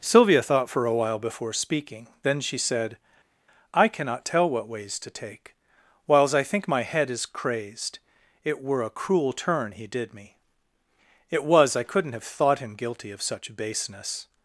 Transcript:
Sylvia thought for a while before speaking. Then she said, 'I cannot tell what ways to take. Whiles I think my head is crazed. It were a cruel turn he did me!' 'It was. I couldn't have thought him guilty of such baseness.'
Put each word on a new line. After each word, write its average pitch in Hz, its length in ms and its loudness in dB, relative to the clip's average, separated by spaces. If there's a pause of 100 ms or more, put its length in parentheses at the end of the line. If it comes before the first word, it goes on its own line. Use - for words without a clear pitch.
Sylvia 202 380 8
thought 131 280 0
for 123 160 0
a 117 80 2
while 113 260 0
before 113 340 -6
speaking. 117 540 -6 (160)
Then 143 180 2
she 131 160 -6
said, 113 400 -2 (760)
'I 202 160 6
cannot 135 360 -6
tell 170 240 2
what 113 180 -2
ways 104 320 -10
to - 120 -14
take. - 440 -16 (520)
Whiles 143 260 6
I 143 80 4
think 202 260 -2
my 135 140 2
head 143 280 -2
is 120 160 -6
crazed. 113 760 -8 (440)
It 151 180 -4
were 135 200 0
a 110 80 -4
cruel 156 420 0
turn 135 400 -2
he 110 160 -14
did 120 260 -6
me!' 104 240 -20 (920)
'It 151 140 -2
was. 151 320 6
I 120 80 -2
couldn't 156 300 -2
have 110 100 -10
thought 139 360 2
him 110 160 -12
guilty 117 360 -8
of 98 100 -12
such - 340 -8
baseness.' 107 720 -8 (160)